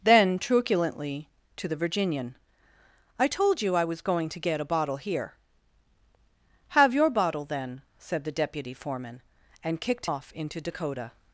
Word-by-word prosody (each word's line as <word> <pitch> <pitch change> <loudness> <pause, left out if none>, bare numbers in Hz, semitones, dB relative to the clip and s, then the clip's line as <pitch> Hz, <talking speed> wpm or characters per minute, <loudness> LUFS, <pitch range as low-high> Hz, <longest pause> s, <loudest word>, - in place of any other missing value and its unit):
Then, 210 -5 +8
truculently, 170 - +1 0.3
to - - -4
the 160 - -2
Virginian, 165 -6 -1 0.8
"I 260 - +6
told 390 +2 +2
you 190 -3 +1
I 170 -1 +4
was 165 0 -5
going 170 -4 0
to 175 - -9
get 165 -3 -1
a - - -4
bottle 155 -3 0
here." 190 +8 -4 1.3
"Have 280 -3 +7
your 310 +3 +5
bottle, 170 - +1
then," 135 -3 -6 0.2
said 165 -5 -5
the 155 - -5
deputy 145 -4 -3
foreman, 125 -2 -8 0.4
and 165 0 -3
kicked 245 0 -2
off 140 0 -4
into 155 +1 -7
Dakota. 145 -8 -6
165 Hz, 155 wpm, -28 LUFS, 145-190 Hz, 1.3 s, Then